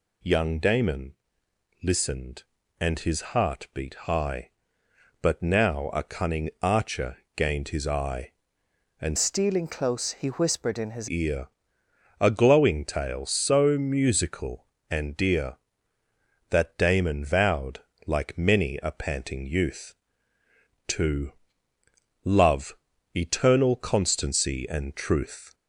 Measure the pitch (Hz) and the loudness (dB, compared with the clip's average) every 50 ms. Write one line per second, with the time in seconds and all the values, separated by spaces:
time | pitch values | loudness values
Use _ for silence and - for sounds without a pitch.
0 | _ _ _ _ - 87 87 80 80 80 80 80 78 98 113 127 120 87 69 67 | _ _ _ _ 0 2 2 2 2 0 -2 0 2 2 2 4 2 0 -2 -4
1 | 67 67 - _ _ _ _ _ _ _ _ _ _ _ _ _ - 90 87 - | -8 -14 -16 _ _ _ _ _ _ _ _ _ _ _ _ _ 0 0 0 0
2 | - - 67 65 65 64 64 - _ _ _ _ _ _ _ _ 85 85 82 - | 0 -4 -6 -8 -8 -12 -14 -18 _ _ _ _ _ _ _ _ -2 -2 -2 0
3 | - 85 78 - - - - 123 104 80 69 - - _ _ 67 67 65 - - | -2 -2 -2 -2 -6 -2 0 0 0 0 -2 -6 -14 _ _ -10 -10 -10 -12 -14
4 | - - 85 80 76 71 67 64 - _ _ _ _ _ _ _ _ _ _ _ | -4 -2 -2 0 0 -2 -6 -8 -10 _ _ _ _ _ _ _ _ _ _ _
5 | _ _ _ _ - 85 78 _ 85 85 92 104 113 98 76 73 69 - - 76 | _ _ _ _ 0 0 0 _ 0 2 4 4 4 2 0 -2 -6 -4 -4 -6
6 | - _ - - 92 82 82 78 78 78 _ _ - 92 104 110 - - - - | -6 _ -6 -4 -2 -2 -2 -2 -4 -6 _ _ 0 2 2 2 0 -2 -6 -6
7 | 64 62 65 - _ _ _ - 80 76 73 73 69 - - 76 71 73 73 71 | -6 -8 -8 -14 _ _ _ -2 -2 0 0 -2 -4 -4 -6 -4 -2 -2 -2 -2
8 | 69 67 65 64 62 - _ _ _ _ _ _ _ _ _ _ _ _ _ _ | -2 -4 -6 -8 -10 -12 _ _ _ _ _ _ _ _ _ _ _ _ _ _
9 | - 80 76 - - - - 196 196 202 190 180 170 156 - - 143 127 123 120 | -4 -4 -2 -2 -2 -2 0 0 0 2 0 0 -2 -4 -6 -2 -2 -2 0 -2
10 | - - - - - 135 127 - 170 165 - - - 120 104 117 110 107 113 120 | -4 -8 -6 -4 -6 -6 0 0 0 0 0 -2 -2 -4 -4 -2 -6 -6 -6 -10
11 | 107 - 82 85 82 78 71 65 65 - _ _ _ _ _ _ _ _ _ _ | -8 -6 -2 -2 0 0 -2 -4 -8 -12 _ _ _ _ _ _ _ _ _ _
12 | _ _ _ _ 101 104 110 98 117 123 143 156 151 110 78 73 71 - - - | _ _ _ _ 2 2 4 6 6 6 8 8 6 4 2 0 -6 -4 -4 -4
13 | 71 65 62 65 69 - - - - - 139 143 143 147 147 139 139 135 135 139 | -4 -4 -6 -6 -6 -4 -4 -4 0 2 4 4 4 4 2 0 -2 -2 0 2
14 | 135 131 101 - 90 78 - - - 64 64 - _ _ _ _ _ _ 82 78 | 2 2 2 2 -2 -2 -6 -8 -8 -8 -8 -10 _ _ _ _ _ _ -4 -4
15 | 76 73 71 - 95 95 90 78 69 64 - _ _ _ _ _ _ _ _ _ | -4 -4 -2 0 2 2 2 2 0 -4 -10 _ _ _ _ _ _ _ _ _
16 | _ _ _ _ _ _ _ _ _ _ - 85 82 - _ - - 87 92 95 | _ _ _ _ _ _ _ _ _ _ 2 2 2 0 _ 0 2 4 4 2
17 | 90 82 73 73 71 71 87 92 101 101 85 71 67 65 67 - _ _ _ _ | 2 0 -2 -4 -2 0 2 2 4 4 2 0 -4 -8 -12 -14 _ _ _ _
18 | - - 78 73 71 - - - 85 92 107 104 87 65 69 71 - 78 - _ | -4 -2 -2 -2 -2 -4 -4 0 2 4 4 4 2 -2 -4 -6 -6 -8 -8 _
19 | - 82 73 65 67 - 71 65 67 67 78 92 92 - - - - - _ _ | -6 -6 -6 -6 -6 -8 -8 -8 -6 -2 0 0 0 0 -2 -8 -18 -20 _ _
20 | _ _ _ _ _ _ _ _ _ _ _ _ _ _ _ _ _ - - - | _ _ _ _ _ _ _ _ _ _ _ _ _ _ _ _ _ -6 -2 0
21 | 87 78 73 71 71 69 _ _ _ _ _ _ _ _ _ _ _ _ _ _ | 0 0 0 -2 -4 -6 _ _ _ _ _ _ _ _ _ _ _ _ _ _
22 | _ _ _ _ _ 95 98 98 90 80 73 69 69 - - _ _ _ _ _ | _ _ _ _ _ 2 6 6 6 6 6 2 -4 -12 -18 _ _ _ _ _
23 | _ _ _ 90 82 - - - - 131 127 131 135 127 123 - - - - 107 | _ _ _ -6 -4 -2 -2 4 6 6 6 6 4 2 2 0 -2 0 0 2
24 | 92 - - - - 69 67 - - - 67 65 64 - 80 76 71 69 - - | 2 0 -2 -2 -2 -2 -2 -2 -2 -2 -4 -4 -6 -6 -4 -4 -4 -6 -8 -10
25 | - - 85 73 64 - - - - - _ _ _ | 0 0 0 0 0 -4 -12 -20 -20 -20 _ _ _